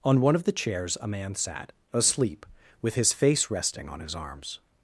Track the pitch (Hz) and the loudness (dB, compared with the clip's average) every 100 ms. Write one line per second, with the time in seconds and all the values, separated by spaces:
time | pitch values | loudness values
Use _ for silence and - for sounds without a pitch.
0 | 135 135 135 170 175 196 120 90 90 - | 6 6 6 4 2 -2 -4 -4 -4 -4
1 | 107 101 98 95 - 82 - _ _ 120 | -4 -6 -6 -6 -6 -8 -12 _ _ 2
2 | 113 - 117 76 - - _ _ 113 123 | 2 2 -2 -2 -18 -20 _ _ -2 2
3 | 110 - 139 147 - 98 - - 71 71 | 0 4 4 4 0 -2 -4 -6 -10 -10
4 | 78 82 71 69 - - _ _ | -10 -8 -10 -12 -14 -16 _ _